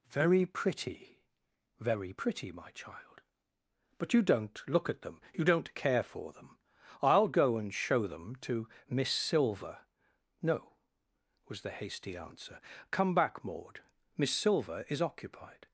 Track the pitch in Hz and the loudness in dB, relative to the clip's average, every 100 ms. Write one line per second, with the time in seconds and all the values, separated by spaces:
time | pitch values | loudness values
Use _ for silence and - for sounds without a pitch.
0 | _ 139 160 185 180 - 190 - - - | _ 0 4 4 4 0 -2 -2 -8 -10
1 | - _ _ _ _ _ _ _ 113 107 | -16 _ _ _ _ _ _ _ -2 -2
2 | 92 - 247 - 98 87 - - - - | -4 -4 -4 -4 -10 -12 -16 -16 -16 -16
3 | - - _ _ _ _ _ _ _ _ | -20 -20 _ _ _ _ _ _ _ _
4 | 165 240 185 123 107 - - 170 - - | 2 4 6 2 2 -10 0 0 0 -6
5 | 87 - - - 160 170 - - 143 123 | -10 -14 -12 0 2 2 0 -2 2 2
6 | - - 82 - - _ _ _ - - | 0 -8 -10 -14 -20 _ _ _ -20 0
7 | 135 170 214 175 139 113 104 - - 131 | 6 6 6 4 4 2 -2 -6 0 0
8 | 101 80 90 127 - 117 110 - _ 127 | 0 -6 -10 -10 -4 -4 -4 -16 _ -2
9 | 127 - - 160 127 95 85 - _ _ | 0 -2 0 2 2 0 -10 -12 _ _
10 | _ _ _ _ 160 151 - _ _ _ | _ _ _ _ -2 -2 -6 _ _ _
11 | _ _ _ _ _ 107 101 - 101 - | _ _ _ _ _ -10 -10 -8 -10 -10
12 | 98 87 82 - - - - - - - | -10 -10 -12 -16 -18 -18 -20 -20 -6 0
13 | 190 175 147 - 95 82 87 - _ _ | 2 4 2 -2 -10 -10 -14 -20 _ _
14 | _ - 139 - 214 185 92 85 - 143 | _ -2 -2 2 2 0 -2 -10 -6 -4
15 | 165 - 104 - - - - | -4 -4 -16 -16 -20 -20 -20